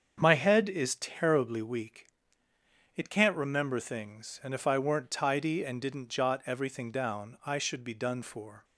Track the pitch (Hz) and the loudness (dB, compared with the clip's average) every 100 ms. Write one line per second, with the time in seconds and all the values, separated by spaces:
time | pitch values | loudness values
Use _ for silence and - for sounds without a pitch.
0 | _ - 160 151 175 214 208 185 127 - | _ 4 6 8 6 6 4 -2 -2 -2
1 | - - 165 156 117 113 110 120 110 - | -8 0 4 4 4 -2 -2 -4 -6 -14
2 | - _ _ _ _ _ _ _ _ - | -20 _ _ _ _ _ _ _ _ -8
3 | - 196 208 170 139 143 143 120 - 120 | -2 4 4 2 0 0 0 -2 -4 -8
4 | 104 107 - - 135 131 147 135 139 151 | -8 -14 -16 -12 -8 0 2 2 2 0
5 | 127 - 143 143 160 165 147 123 135 139 | -2 -2 0 2 0 -2 -4 -4 -4 -6
6 | 123 - 131 131 - 127 135 131 117 123 | -6 0 0 0 -4 -4 -4 -4 -6 -4
7 | 123 104 104 - 143 143 - 131 120 113 | -4 -4 -10 -12 -6 -2 -2 -4 -8 -4
8 | 123 123 123 117 107 104 _ | -2 -4 -6 -12 -14 -16 _